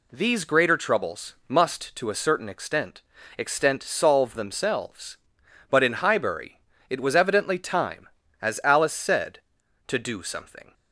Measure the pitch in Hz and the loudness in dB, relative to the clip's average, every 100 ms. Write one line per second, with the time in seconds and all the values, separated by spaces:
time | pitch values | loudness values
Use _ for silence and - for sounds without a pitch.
0 | _ 120 226 240 160 151 170 165 - 110 | _ -4 0 0 2 2 4 0 2 0
1 | 90 87 - _ _ 139 175 - - - | 0 -10 -14 _ _ 2 2 -2 -12 -6
2 | 110 98 - 156 107 95 - 151 98 - | -6 -2 0 0 -4 -12 -4 -4 -4 -14
3 | _ _ - - 117 - 143 135 - - | _ _ -18 -10 -8 2 2 2 -4 2
4 | 160 139 123 110 101 - 202 160 90 - | 4 4 2 -2 -8 -4 -2 -2 -6 -14
5 | - - _ _ _ - _ 135 127 113 | -18 -18 _ _ _ -20 _ 4 4 0
6 | 185 214 104 80 60 _ _ _ _ 131 | 0 2 0 -6 -10 _ _ _ _ -2
7 | 135 156 185 202 - 185 - 180 113 82 | 2 4 4 2 0 -6 -2 -2 -2 -6
8 | - _ _ _ 110 107 143 147 156 - | -20 _ _ _ -6 -2 4 4 4 -2
9 | - 139 82 - _ _ _ _ - 127 | -2 -2 -2 -12 _ _ _ _ -6 -6
10 | 113 104 - 82 - - - _ _ | -4 -8 -8 -10 -12 -20 -20 _ _